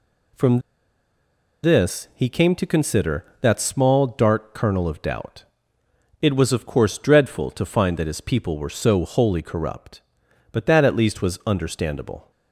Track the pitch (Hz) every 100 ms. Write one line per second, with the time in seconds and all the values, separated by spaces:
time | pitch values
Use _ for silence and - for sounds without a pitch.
0 | _ _ _ _ 131 123 - _ _ _
1 | _ _ _ _ _ _ 160 143 90 -
2 | - _ 127 - 170 180 175 160 147 110
3 | 80 76 - _ 120 104 - - 131 135
4 | 135 107 110 110 - - 110 95 85 87
5 | 73 58 - - _ _ _ _ _ _
6 | _ _ 156 135 127 120 - 123 107 -
7 | - 147 135 - 65 - 95 - 92 85
8 | 78 76 - 123 - 76 71 - 120 98
9 | 82 - 117 85 - 87 73 - - -
10 | _ _ _ _ _ 117 - 160 135 107
11 | 110 - 92 90 - 95 80 - 80 71
12 | 62 50 _ _ _